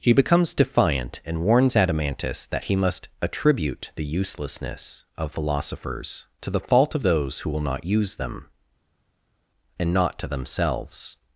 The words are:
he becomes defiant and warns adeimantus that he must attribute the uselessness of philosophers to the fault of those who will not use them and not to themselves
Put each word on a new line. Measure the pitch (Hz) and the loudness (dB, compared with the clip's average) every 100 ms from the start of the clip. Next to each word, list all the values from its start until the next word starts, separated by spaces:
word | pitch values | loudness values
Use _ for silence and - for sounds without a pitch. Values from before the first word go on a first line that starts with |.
he | 123 | 6
becomes | 117 - 170 175 | 4 6 4 4
defiant | - 135 - 95 69 60 - | 2 2 4 2 0 -4 -8
and | 78 82 | -6 -2
warns | 90 120 131 | 2 4 4
adeimantus | 117 90 78 73 67 65 - - | 4 2 2 -2 -4 -4 -4 -2
that | 69 | -4
he | - | 0
must | 98 92 - - _ | 2 2 0 -6 _
attribute | 87 - 151 131 76 64 - | -6 0 0 2 -2 -4 -10
the | - | -6
uselessness | 76 82 98 - 71 - 64 - - - - | -4 -2 -2 -4 -6 -6 -8 -4 -4 -4 -10
of | - 78 | -8 -6
philosophers | 80 76 73 - 85 67 57 53 - - _ | -2 -2 -2 -4 -6 -8 -6 -6 -6 -8 _
to | - | -4
the | 92 | -4
fault | - 123 147 143 | 2 4 4 0
of | |
those | 104 80 69 - | 2 2 0 -4
who | - | -4
will | 76 | -2
not | 73 67 | -2 -4
use | 80 107 101 - | 0 0 0 -4
them | 127 110 - _ _ _ _ _ _ _ _ _ _ _ _ - | -8 -8 -14 _ _ _ _ _ _ _ _ _ _ _ _ -4
and | 85 | 0
not | 92 87 - | 2 2 -2
to | 69 | -6
themselves | 69 64 - 85 58 55 - - - _ | -4 0 0 0 -2 -6 -8 -8 -12 _